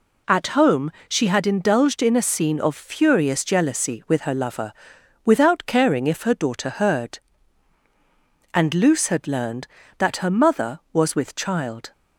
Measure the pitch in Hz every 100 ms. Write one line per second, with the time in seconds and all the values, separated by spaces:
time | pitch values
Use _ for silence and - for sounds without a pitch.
0 | _ _ - 185 - 277 302 151 147 -
1 | - - 214 202 202 196 202 220 285 -
2 | 233 233 - - 156 156 156 - - -
3 | 311 240 143 135 - 185 156 - - 113
4 | _ 160 - 131 123 - 107 _ - -
5 | _ _ - 220 302 349 - 247 262 131
6 | 135 160 226 240 143 117 143 - 208 143
7 | 117 - _ _ _ _ _ _ _ _
8 | _ _ _ _ _ 175 160 170 254 320
9 | - 165 - 135 120 117 - - - _
10 | 190 - 180 196 311 - 113 135 _ 160
11 | 160 - 127 - - 180 127 113 - _
12 | _